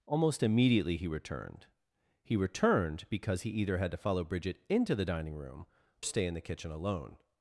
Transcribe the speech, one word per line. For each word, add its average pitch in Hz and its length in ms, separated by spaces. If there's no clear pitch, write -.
Almost 156 380
immediately 110 540
he 87 100
returned. 64 600
He - 120
returned 95 720
because 95 320
he 117 80
either 101 280
had 92 140
to 87 60
follow 92 260
Bridget 87 360
into 208 260
the 98 100
dining 80 300
room 71 300
stay 95 240
in 85 80
the 82 60
kitchen 82 300
alone. 80 460